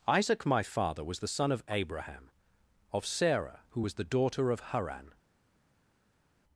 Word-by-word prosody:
Isaac 210 -1 +4
my 130 -6 +5
father 75 - -2
was 90 +3 -5
the 105 - -5
son 140 +5 +2
of 125 -5 0
Abraham 90 -9 -4 0.6
of - - -1
Sarah, - - +2
who 115 - -3
was 105 -3 -1
the - - -4
daughter 130 0 +2
of 120 - 0
Haran. - - -5
120 Hz, 145 wpm, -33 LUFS, 100-135 Hz, 0.6 s, my